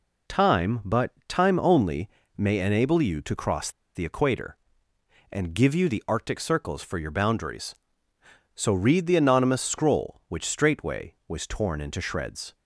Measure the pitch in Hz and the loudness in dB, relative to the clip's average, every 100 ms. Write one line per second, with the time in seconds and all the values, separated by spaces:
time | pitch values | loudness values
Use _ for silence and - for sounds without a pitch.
0 | _ _ _ - 196 104 90 120 98 117 | _ _ _ 2 4 4 2 -2 0 0
1 | 127 _ - - 185 185 170 170 92 73 | 0 _ -6 2 2 4 4 4 4 -2
2 | 95 _ _ - 101 104 95 104 131 170 | -6 _ _ -2 0 2 2 2 2 2
3 | 123 78 - 104 - 78 - - _ - | 2 -2 -4 -4 -2 -4 -6 -14 _ -8
4 | 82 - 143 104 - - _ _ _ _ | -8 0 0 0 -6 -16 _ _ _ _
5 | _ _ _ 101 85 85 135 160 180 104 | _ _ _ -8 -4 2 2 4 0 0
6 | - 110 - - - 160 - 73 - 90 | -2 -4 -4 -8 -2 -4 -2 -10 -6 -6
7 | 78 76 104 113 82 57 - - _ _ | -4 0 0 0 -4 -10 -14 -16 _ _
8 | _ _ - _ _ - - 95 107 180 | _ _ -20 _ _ -4 0 2 4 2
9 | 170 175 143 127 127 131 - - 156 92 | 2 4 6 4 4 0 -4 0 2 0
10 | - - _ 82 - - 151 147 76 60 | -2 -14 _ -8 -6 0 0 0 -6 -8
11 | - _ _ 80 - - 104 76 73 90 | -10 _ _ -10 -6 -4 -2 -2 -6 -8
12 | - 85 58 - - _ | -6 -6 -8 -10 -16 _